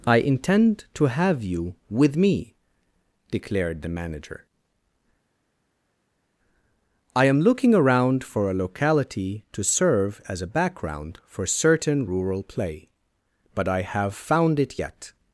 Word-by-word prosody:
"I 120 0 +6
intend 195 - +2
to 150 - +3
have 155 - 0
you 90 -1 -6
with 140 +7 +3
me," 190 0 +1 0.7
declared 85 -5 -4
the 85 - -8
manager. 85 -3 -10 2.7
"I 130 +1 +6
am 135 +2 +4
looking 250 - +4
around 130 -6 +4
for 100 -3 -2
a - - -3
locality 105 -1 -2
to 105 - -6
serve 100 - +2
as 95 -2 -7
a 90 - -7
background 85 - -4
for - - -7
certain 155 -4 +2
rural 95 0 -3
play. 80 -5 -8 0.7
But - - -2
I 95 0 0
have 100 +1 -4
found 155 +4 +1
it 140 - -2
yet." - - -10
120 Hz, 125 wpm, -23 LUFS, 95-155 Hz, 2.7 s, I